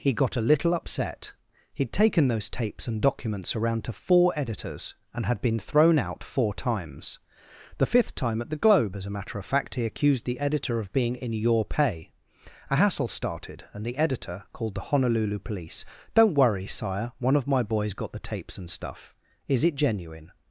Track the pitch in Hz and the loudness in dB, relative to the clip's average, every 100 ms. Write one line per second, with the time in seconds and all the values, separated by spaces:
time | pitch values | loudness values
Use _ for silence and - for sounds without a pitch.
0 | 139 117 131 - 113 147 - - - - | 0 2 0 0 2 4 2 0 -2 -2
1 | 98 - - - _ _ _ - 139 - | -2 -6 -14 -16 _ _ _ -4 -2 4
2 | 220 175 135 113 - - 110 - - 110 | 4 4 4 2 -2 -2 -4 -4 -4 2
3 | 135 - 113 104 90 113 113 113 117 - | 2 0 -6 -4 -4 0 0 0 -4 -8
4 | - 180 175 - 117 104 98 76 - - | 4 4 6 2 -4 -4 -6 -4 -6 -8
5 | _ 123 101 117 117 110 - 147 165 156 | _ -4 -2 0 0 -2 0 4 6 4
6 | 87 - - - 110 - 127 101 80 69 | 0 -6 -4 0 0 0 -2 -2 -4 -8
7 | - - _ _ - - - - 135 247 | -8 -8 _ _ -20 -20 -20 -2 2 2
8 | - - 127 113 117 151 220 185 107 98 | 2 -2 -2 -2 -4 0 4 4 2 -4
9 | 98 101 - 107 - 139 - - 113 - | -6 -8 -6 -8 -2 -2 -2 -4 -4 2
10 | 147 131 - 123 143 147 - 117 101 135 | 2 2 -2 -2 -2 0 0 -2 -2 0
11 | 120 123 123 110 113 113 107 - 139 85 | 0 -2 -4 0 2 2 2 2 2 0
12 | - _ _ _ - - - 139 196 - | -12 _ _ _ -20 -20 -2 2 2 2
13 | 123 - 110 85 - 80 - 104 110 127 | -2 -2 -4 -6 -10 -14 -12 -8 -6 -2
14 | 156 131 - 90 - - 113 98 - 143 | 0 -2 -4 -8 -12 -6 -4 -4 0 2
15 | 127 113 107 101 - 101 82 - - - | 2 2 0 -4 -4 -6 -4 -6 -6 -16
16 | - - 220 139 123 98 95 - 104 95 | 0 4 4 6 4 2 -2 -2 -2 -2
17 | 120 _ 123 143 127 135 104 110 107 95 | -4 _ 2 2 2 0 2 0 0 -4
18 | 110 101 - 104 - - 87 - 76 - | -6 -6 -6 -6 -6 -8 -6 -6 -6 -10
19 | - _ _ _ - 131 160 143 143 104 | -20 _ _ _ -2 2 2 2 0 0
20 | 85 80 82 _ _ | -6 -12 -16 _ _